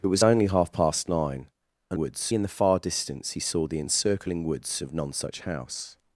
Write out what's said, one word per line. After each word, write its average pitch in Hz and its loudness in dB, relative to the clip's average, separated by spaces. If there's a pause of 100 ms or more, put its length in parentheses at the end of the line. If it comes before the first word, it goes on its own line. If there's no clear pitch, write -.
It 101 2
was 98 6
only 110 6
half 92 4
past - 0
nine, 71 -2 (420)
and 87 -2
woods 78 -4
in 107 2
the 101 -4
far 95 4
distance - -6
he - -6
saw 80 -2
the 80 -4
encircling 87 -2
woods 76 -4
of 69 -10
Nonsuch 73 -6
House. - -8 (180)